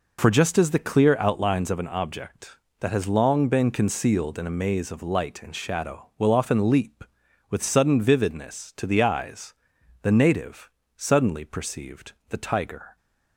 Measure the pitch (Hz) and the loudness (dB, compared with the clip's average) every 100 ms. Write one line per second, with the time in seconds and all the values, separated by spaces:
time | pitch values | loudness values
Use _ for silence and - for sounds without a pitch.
0 | _ - 117 107 165 - 165 156 - 139 | _ 2 4 4 4 2 2 0 0 4
1 | 143 131 104 - 101 95 90 87 85 87 | 4 4 0 0 -2 0 -2 -4 -4 -6
2 | 85 - - _ - - _ _ 95 107 | -6 -8 -14 _ -20 -20 _ _ -4 -4
3 | 92 104 123 143 135 131 127 - 104 - | 0 2 2 2 2 2 0 0 -2 0
4 | 123 98 76 80 85 87 95 95 85 76 | 0 0 -2 -6 -6 -4 -2 -2 -4 -10
5 | 85 92 78 - 78 80 - 87 76 69 | -4 -4 -4 -10 -14 -12 -6 -6 -6 -12
6 | - _ 110 117 - 117 104 139 113 _ | -20 _ 2 2 2 0 2 2 0 _
7 | - _ _ _ _ 101 - 139 143 139 | -20 _ _ _ _ -6 0 2 4 2
8 | 107 139 98 78 67 - - - 95 101 | 4 2 2 -4 -14 -16 -18 -10 0 2
9 | 117 73 - - - _ _ _ _ _ | 2 0 -6 -16 -20 _ _ _ _ _
10 | 101 107 151 156 - - - _ _ _ | 2 4 4 2 -6 -18 -20 _ _ _
11 | - 143 120 78 73 - - - 67 67 | 0 2 2 -2 -10 -10 -10 -12 -14 -18
12 | - _ _ - - 110 73 76 - _ | -20 _ _ -12 -4 -4 -4 -12 -18 _
13 | _ _ _ | _ _ _